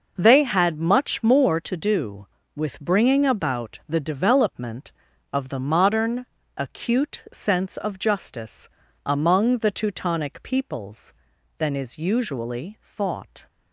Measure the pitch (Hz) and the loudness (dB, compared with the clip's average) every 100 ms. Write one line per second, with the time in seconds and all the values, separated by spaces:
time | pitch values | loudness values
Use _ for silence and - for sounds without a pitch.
0 | _ - 190 277 269 196 175 151 165 214 | _ 2 6 6 4 2 2 0 2 2
1 | - - 220 269 247 160 - 170 208 202 | 2 -2 4 4 4 2 -2 -4 0 0
2 | 113 101 101 _ _ - 151 - 143 190 | -2 -8 -16 _ _ -6 -6 -6 0 2
3 | 247 277 285 220 151 123 113 - - 160 | 4 4 2 0 0 -2 -6 -12 -4 -2
4 | 143 135 185 269 226 - 120 113 - _ | -2 0 2 4 2 0 -6 -6 -12 _
5 | _ _ _ 143 131 135 135 165 196 220 | _ _ _ -6 -4 -4 0 2 4 2
6 | 226 240 254 _ _ - 143 - - 240 | -2 -4 -8 _ _ -8 -8 -6 0 0
7 | 294 - - - - 180 185 - 214 190 | 0 -6 -12 -4 0 0 -2 -4 -6 -2
8 | 226 202 - 120 110 - - _ _ _ | -2 -2 -4 -10 -8 -10 -10 _ _ _
9 | - 143 160 185 226 247 214 - 208 - | -2 2 4 4 4 2 0 0 -4 -2
10 | 180 165 147 - - 262 - 131 101 107 | -2 -2 -4 -8 -4 -4 -2 -8 -8 -12
11 | - _ _ _ _ _ 151 139 131 - | -16 _ _ _ _ _ -2 -2 -6 -4
12 | 170 233 226 131 117 123 170 214 _ - | 0 0 -2 -4 -4 -6 -8 -14 _ -4
13 | 196 104 - - - _ _ | -4 -4 -8 -20 -20 _ _